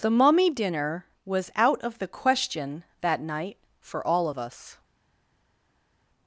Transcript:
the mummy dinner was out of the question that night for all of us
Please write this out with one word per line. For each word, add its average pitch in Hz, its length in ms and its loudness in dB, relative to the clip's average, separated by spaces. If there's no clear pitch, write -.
the 220 80 0
mummy 294 400 6
dinner 175 560 -4
was 190 300 -4
out 240 280 2
of 233 140 -6
the 185 100 -6
question 165 760 -2
that 160 180 0
night 156 380 -8
for - 260 -8
all 170 220 0
of 139 100 -6
us - 400 -12